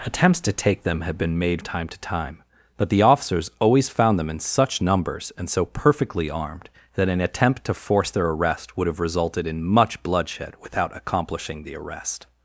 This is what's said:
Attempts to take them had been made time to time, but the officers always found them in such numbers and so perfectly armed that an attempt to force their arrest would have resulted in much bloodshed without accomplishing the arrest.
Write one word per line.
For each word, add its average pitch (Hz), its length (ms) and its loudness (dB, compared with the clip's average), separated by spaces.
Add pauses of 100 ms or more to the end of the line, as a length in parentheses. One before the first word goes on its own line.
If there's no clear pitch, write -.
Attempts 175 380 4
to 101 120 0
take - 280 0
them 85 200 -2
had 85 140 -4
been 82 220 -2
made 87 240 0
time 82 300 -6
to - 120 -16
time, 82 420 -8 (340)
but 101 140 0
the 101 100 4
officers 107 580 4
always 123 300 4
found 110 300 2
them 78 100 -4
in 80 100 -6
such - 440 0
numbers 90 560 0
and 82 100 -6
so 90 160 0
perfectly 98 640 0
armed 78 400 -8 (260)
that 95 140 2
an 90 120 0
attempt 127 440 0
to 95 100 -4
force - 360 0
their 87 160 0
arrest 82 500 -2
would 90 100 0
have 85 140 -4
resulted 85 460 -2
in 80 160 -6
much 104 400 2
bloodshed 85 580 -2
without - 340 -4
accomplishing 80 680 -4
the 76 120 -12
arrest. 78 520 -10 (180)